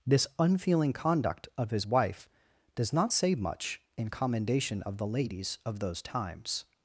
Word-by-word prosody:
This 135 0 +6
unfeeling 170 -4 +4
conduct 155 +5 0
of 120 -3 -2
his 105 -2 0
wife 110 -3 +1 0.5
does 120 -2 0
not 175 +10 +3
say 185 -5 +5
much - - -4 0.2
in 115 -2 -4
commendation 120 -2 0
of 100 +1 -7
the 105 - -2
ladies 105 -5 -2
of 110 -3 -5
those 90 -4 -4
times. - - -4
120 Hz, 160 wpm, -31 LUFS, 105-150 Hz, 0.5 s, This